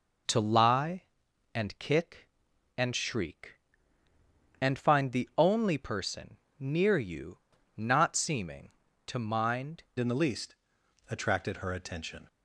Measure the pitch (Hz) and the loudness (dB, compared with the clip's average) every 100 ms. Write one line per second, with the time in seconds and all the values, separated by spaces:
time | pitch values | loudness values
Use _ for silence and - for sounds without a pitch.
0 | _ _ - 123 107 113 117 127 151 185 | _ _ -2 0 4 6 6 4 0 -8
1 | _ _ _ _ _ 117 101 - - 147 | _ _ _ _ _ -6 -6 -8 0 0
2 | - - _ _ _ _ _ - 123 123 | 0 -18 _ _ _ _ _ -4 -2 -2
3 | - 120 80 - - - _ _ _ _ | -4 -4 -4 -8 -20 -20 _ _ _ _
4 | _ _ _ _ _ _ 135 139 - 143 | _ _ _ _ _ _ -2 2 4 4
5 | 135 123 123 - 170 226 214 147 - 104 | 2 -2 -2 4 4 4 0 -2 -4 -4
6 | - - 80 110 _ _ 135 160 196 185 | -4 -8 -14 -20 _ _ -4 0 2 2
7 | 98 78 78 95 _ _ _ - 110 135 | 0 -8 -10 -14 _ _ _ -8 0 2
8 | 165 - - 139 87 69 - _ _ _ | 2 0 -2 -2 -4 -10 -16 _ _ _
9 | - 127 110 110 113 120 139 165 _ - | -8 -6 -2 0 0 -2 -6 -14 _ -2
10 | 120 123 160 104 - - _ _ _ _ | 0 2 0 -2 -10 -16 _ _ _ _
11 | _ 117 - 95 - 92 95 90 - 87 | _ -4 0 0 0 -6 -6 -6 -6 -10
12 | - - - _ | -10 -14 -20 _